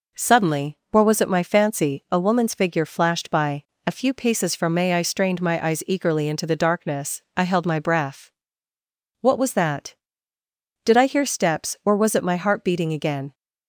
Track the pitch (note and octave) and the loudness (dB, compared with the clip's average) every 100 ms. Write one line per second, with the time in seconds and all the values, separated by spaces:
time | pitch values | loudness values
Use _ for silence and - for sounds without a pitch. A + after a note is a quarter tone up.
0 | _ - - A#3+ F#3 C#3+ C#3+ - _ G#3+ | _ -10 2 4 4 0 -4 -10 _ 4
1 | G#3+ G#3+ G3 F3+ F3+ G#3 G#3+ - D3+ C#3 | 4 2 2 0 2 2 2 0 -2 -2
2 | _ F3+ F#3+ A#3+ A3+ - F#3 E3 D#3 - | _ 0 2 2 0 -2 -2 0 -4 0
3 | E3+ E3+ - D#3+ D3 C#3+ _ _ - - | 0 0 -2 -2 0 -4 _ _ -8 -2
4 | C4 C4 A#3 A3+ F3 - E3+ E3+ F3+ F3 | -4 -2 -2 0 -2 -2 -2 0 0 0
5 | E3+ - F#3+ F3+ F3 E3 D#3+ D#3+ - F#3 | -2 -2 -2 0 -2 -2 -2 -4 -4 -2
6 | F3 D#3 D3 D3+ E3 D#3+ E3 E3+ - C#3+ | 0 0 -2 -4 -4 0 0 0 -4 -6
7 | C#3+ - _ - F3+ F#3 E3+ D#3 D#3+ E3 | -6 -10 _ -4 0 0 0 -2 0 -2
8 | C#3 - - _ _ _ _ _ _ _ | -2 -10 -20 _ _ _ _ _ _ _
9 | _ _ B3 A#3 C4 - E3 C#3+ - _ | _ _ 0 2 0 0 -2 -4 -12 _
10 | _ _ _ _ _ _ _ _ - A#3 | _ _ _ _ _ _ _ _ 4 4
11 | C4+ C#4+ C#4 - F3+ D#3 - - G3+ G#3 | 4 2 -2 0 0 0 -6 -4 0 2
12 | A3 G3+ F3+ F3 G3+ G3+ - F3 D#3+ D#3 | 2 2 0 -2 0 0 0 -2 -2 -2
13 | D#3 C#3+ C#3 _ _ _ | -2 -4 -8 _ _ _